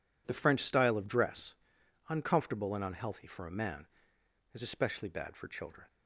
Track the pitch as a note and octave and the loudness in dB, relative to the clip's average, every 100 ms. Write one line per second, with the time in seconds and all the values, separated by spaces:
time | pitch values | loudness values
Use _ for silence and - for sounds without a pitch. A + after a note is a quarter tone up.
0 | _ _ - B2+ D#3 C3+ - C3+ B2 G#2+ | _ _ -10 2 4 4 4 4 6 4
1 | G2 A#2+ G#2+ - - _ _ _ _ _ | 2 4 4 0 -12 _ _ _ _ _
2 | - D#3+ - E3+ - A2+ G2+ G2+ F#2+ F2+ | -4 -4 2 2 2 -4 -2 -2 -2 -4
3 | A2+ - - - E2+ F#2+ G#2+ D2 - _ | -8 -8 -14 -12 -8 -4 -4 -6 -14 _
4 | _ _ _ _ _ A2+ A#2+ - A#2+ - | _ _ _ _ _ -6 -6 -2 -2 -2
5 | G2+ E2 D2+ - - - - - - _ | -8 -8 -10 -10 -12 -10 -12 -12 -20 _